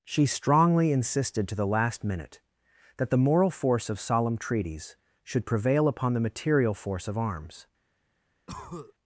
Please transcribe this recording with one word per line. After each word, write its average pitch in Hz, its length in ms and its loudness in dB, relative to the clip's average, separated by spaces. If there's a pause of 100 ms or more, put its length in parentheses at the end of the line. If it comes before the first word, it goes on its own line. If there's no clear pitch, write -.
She - 220 2
strongly 165 640 4
insisted 123 560 0
to - 80 -6
the 101 120 0
last 110 360 -2
minute 90 380 -6 (560)
that 127 140 -2
the 127 100 4
moral 165 280 4
force 123 400 0
of - 100 -4
solemn 117 380 0
treaties 87 580 -4 (280)
should - 220 -2
prevail 131 420 2
upon 127 260 -2
the 120 60 0
material 117 540 0
force 98 340 -6
of 104 100 -6
arms. 87 500 -8 (1400)